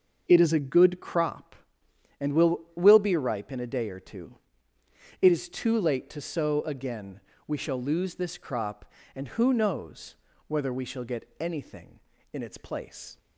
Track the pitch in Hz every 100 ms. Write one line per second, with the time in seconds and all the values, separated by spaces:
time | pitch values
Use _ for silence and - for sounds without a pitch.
0 | _ _ - 175 165 156 139 175 180 180
1 | - 175 160 - - - _ _ _ _
2 | _ _ 143 147 170 165 - - 185 214
3 | 196 170 127 104 - 127 123 127 110 92
4 | - 98 82 - _ _ _ _ _ _
5 | - - 185 170 - - 220 226 170 131
6 | - 156 - 170 151 147 156 139 127 113
7 | 98 95 _ _ - 147 - 131 127 165
8 | 185 - 175 - - 127 104 104 - -
9 | - - 135 - 247 247 214 135 80 -
10 | - - _ _ _ 151 135 127 127 131
11 | 117 120 - _ 170 160 - 92 87 85
12 | _ _ _ 139 117 - - 135 - -
13 | - - _